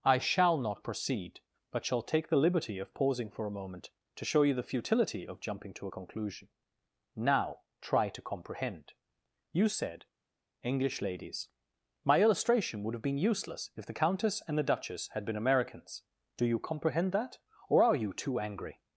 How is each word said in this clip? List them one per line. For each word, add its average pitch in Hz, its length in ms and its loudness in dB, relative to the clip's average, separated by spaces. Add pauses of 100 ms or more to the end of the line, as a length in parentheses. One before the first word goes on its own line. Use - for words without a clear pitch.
"I 131 140 6
shall 170 400 4
not 113 260 -4
proceed, 107 580 -4 (280)
but - 160 -4
shall 120 160 0
take - 280 -2
the 143 120 6
liberty 160 380 2
of 95 140 -8
pausing 123 360 0
for - 160 -6
a 104 60 -4
moment 95 400 -8 (240)
to - 100 -8
show - 160 4
you 143 140 4
the 123 80 -2
futility 127 640 0
of 92 120 -10
jumping 98 360 -6
to 101 120 -6
a 98 40 -4
conclusion. 98 600 -6 (680)
Now, 113 460 0 (200)
try 113 280 0
to 95 120 -10
comprehend. 95 720 -8 (580)
You 208 180 2
said, 85 360 -4 (560)
English 131 400 0
ladies. 90 480 -6 (540)
My 147 180 6
illustration 208 640 2
would 113 100 -2
have 113 100 -8
been 139 140 0
useless - 580 -2
if 110 100 -10
the - 80 -8
Countess 190 540 0
and 151 100 0
the 151 60 2
Duchess 123 460 -2
had 104 160 -4
been 107 100 -2
Americans. 120 680 0 (340)
Do 120 80 4
you 117 140 2
comprehend 160 540 0
that, 240 260 -2 (280)
or 170 160 6
are 220 120 4
you 107 180 -2
too 123 260 -2
angry?" 90 400 -6 (160)